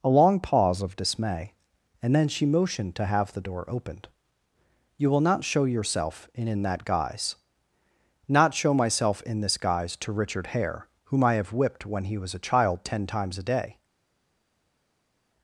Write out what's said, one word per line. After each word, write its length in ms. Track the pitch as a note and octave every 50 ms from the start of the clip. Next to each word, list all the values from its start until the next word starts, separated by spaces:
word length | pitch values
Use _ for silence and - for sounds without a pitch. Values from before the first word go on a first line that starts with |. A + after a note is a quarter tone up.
| -
A 60 | C#3
long 300 | C3 C#3 D#3+ F#3 G3+ F#3
pause 420 | - - - B2 G2 F#2 F#2 F#2+
of 140 | G2 F2+ F#2
dismay, 580 | - - - - - A2+ G#2+ F#2 E2 E2+ G#2 _ _ _ _ _ _ _ _ _ _
and 140 | - A#2+ C3+
then 120 | D3+ D#3
she 180 | C#3+ - - D3
motioned 500 | C#3+ D3 E3+ F#3 F3 - - G#2 F#2 F2
to 100 | - G#2+
have 280 | F#2 G#2 G#2 G2+ - -
the 140 | G2+ F#2
door 220 | G2 F2+ F2+ - -
opened. 380 | A#2 B2 - - D2+ - - - _ _ _ _ _ _ _ _ _ _ _ _ _ _ _ _ _
"You 140 | - C#3+ C#3
will 100 | C#3+ C#3+
not 220 | D3+ F3 F#3+ - C3+
show 220 | - - D3+ C#3
yourself 600 | C3 A#2+ A2+ G#2 - - F#2+ D#2+ D#2 - - - - _
in 140 | A#2+ A2+
in 160 | A2+ G#2+ G2+ G2
that 220 | F#2+ F#2 - -
guise?" 500 | - F#2 E2 D2 B1+ - - - - - _ _ _ _ _ _ _ _ _ _ _ _ _ _ _ _ _ _
"Not 280 | - C#3 C#3+ D#3+ D#3 -
show 180 | - - D3+ C#3+
myself 480 | C3+ A#2+ A2 - - A#2+ G#2+ G2+ -
in 200 | - A#2 A2+ G#2+
this 180 | G#2 F#2+ - -
guise 360 | - F#2+ F2 F2 F2 F2 -
to 140 | _ - -
Richard 460 | G#2 G#2 G#2+ - - F#2+ F2 - -
Hare 300 | A#2+ G#2 E2 - - - _ _ _ _
whom 200 | _ C#3 C3+ C3
I 120 | A#2+ A#2
have 180 | G#2+ G2 - A2
whipped 320 | B2 C#3 A#2+ - - -
when 200 | G2+ G#2 G2+ F#2+
he 120 | G2 A2
was 160 | G2+ F#2 F2+ -
a 60 | F2+
child 440 | - - - B2+ A#2+ G2 F2 F2 _
ten 220 | - A2+ G#2+ G2+
times 320 | F#2 - G#2+ G2+ F#2 F2+
a 60 | G2 F2+
day! 340 | A#2+ B2 B2+ - A2 - _ _ _ _ _ _ _ _ _ _ _ _ _ _ _ _ _ _ _ _ _ _ _ _ _ _ _ _ _ _ _ _ _